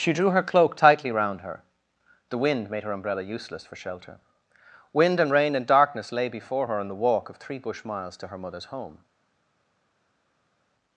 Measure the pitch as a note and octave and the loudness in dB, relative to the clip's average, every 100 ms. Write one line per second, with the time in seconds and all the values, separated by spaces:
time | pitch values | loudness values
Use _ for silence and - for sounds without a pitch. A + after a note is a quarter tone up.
0 | - D#3 F#3+ F#3 F3+ F3+ D#3+ - D3+ D3 | 0 2 2 2 4 4 4 6 6 6
1 | B2+ A2 G#2 F#2 F2+ - _ _ _ _ | 0 -2 -2 -4 -10 -12 _ _ _ _
2 | _ _ _ B2 C#3+ C3 G#2 G#2+ G#2+ G2 | _ _ _ -2 -2 -2 -4 -8 -6 -6
3 | G2+ F#2+ F#2+ A2+ - D#2+ - - F#2+ F2+ | -4 -6 -6 -10 -10 -16 -16 -14 -12 -12
4 | - F#2 _ _ _ _ - - _ D3 | -16 -20 _ _ _ _ -20 -20 _ 2
5 | F3 F3 D3+ C#3+ D3 C#3 A#2+ C#3 C#3+ A2+ | 4 4 4 4 4 0 4 6 6 0
6 | G2+ A#2+ B2 A2+ - C3 A#2+ G#2+ G2 G2 | -6 -4 -4 -6 -6 -4 -2 -4 -4 -2
7 | A#2+ G#2+ - G2 - C#3 A2+ G2+ A2 G#2 | 0 0 -2 -20 -12 -10 -8 -10 -8 -8
8 | F2+ - F2+ F#2+ F#2 F2 - C3+ F#2+ D#2+ | -10 -14 -14 -12 -12 -12 -12 -12 -12 -16
9 | _ _ _ _ _ _ _ _ _ _ | _ _ _ _ _ _ _ _ _ _
10 | _ _ _ _ _ _ _ _ _ | _ _ _ _ _ _ _ _ _